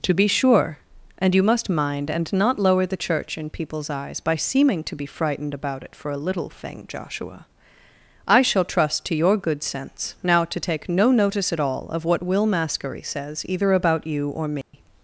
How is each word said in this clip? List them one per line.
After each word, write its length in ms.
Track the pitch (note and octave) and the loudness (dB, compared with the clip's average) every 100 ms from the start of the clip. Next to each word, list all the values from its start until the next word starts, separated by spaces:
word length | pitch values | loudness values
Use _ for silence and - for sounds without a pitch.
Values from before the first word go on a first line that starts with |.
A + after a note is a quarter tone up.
"To 120 | - | 2
be 100 | E3+ | 2
sure; 540 | G3+ - C4 G#3+ - D3+ _ - - - | 2 4 6 6 4 -6 _ -20 -20 0
and 160 | F#3 | 2
you 80 | F#3 | 4
must 260 | G3 A#3 - | 4 2 0
mind 400 | E3 C#3+ C#3+ C#3+ | 0 0 -2 -2
and 220 | E3+ E3 | -2 -2
not 260 | F#3+ G#3+ B3+ | 0 0 2
lower 280 | F#3+ F#3 F#3 | 2 2 0
the 120 | F#3 | -4
Church 400 | - D#3 - - | -2 -2 -2 -8
in 120 | D3+ | -8
people's 400 | - D#3 D#3 D3 | -8 -6 -6 -6
eyes 320 | C#3 C#3+ C#3+ | -8 -8 -6
by 160 | - D#3+ | -2 -2
seeming 440 | - C4+ C#4+ F3+ | 0 4 4 2
to 120 | D3+ D3 | -4 -8
be 100 | C#3+ | -10
frightened 480 | - D#3 C#3+ D3 | -2 -2 -2 -6
about 300 | C#3 C#3 C3+ | -6 -6 -8
it 100 | - | -12
for 160 | - D3+ | -10 -8
a 80 | C#3+ | -4
little 300 | D#3+ F#3+ - | -4 -4 -6
thing, 380 | - - - - | -8 -12 -12 -12
Joshua. 580 | - - - E2+ F2+ - _ _ _ _ _ _ _ - | -12 -10 -10 -10 -12 -20 _ _ _ _ _ _ _ 4
I 160 | A3+ | 4
shall 240 | B3 G3+ F3+ | 4 2 2
trust 380 | - D3+ - - | 2 0 0 -4
to 100 | D#3 | 0
your 200 | E3+ G#3 | 2 2
good 280 | E3+ D3 | 0 -4
sense, 520 | - C3+ C#3 - - - | -6 -8 -10 -10 -12 -4
now 220 | F3+ F3 E3 | 2 2 2
to 140 | E3+ | -4
take 280 | - D#3 - | -4 -4 0
no 240 | F3 A#3 | 2 4
notice 400 | B3 G3+ G3+ F#3 | 6 4 0 -2
at 80 | D#3 | 0
all 300 | C#3+ C3 - | 0 -2 -4
of 160 | E3 D#3+ | -4 0
what 180 | E3+ | 0
Will 220 | F3+ F#3+ A3 | 2 2 2
Maskery 580 | F#3 D#3+ - C3+ - | 2 -2 -4 -6 -8
says, 420 | - D3 C#3+ D#3 - | -8 -8 -6 -10 -6
either 260 | F3+ G3 | 0 2
about 340 | F#3+ F3 D#3+ D#3+ | 4 4 2 0
you 220 | D3 C#3+ | -2 -2
or 180 | - D3+ | -2 -2
me. 320 | D3 - - _ _ | -4 -6 -20 _ _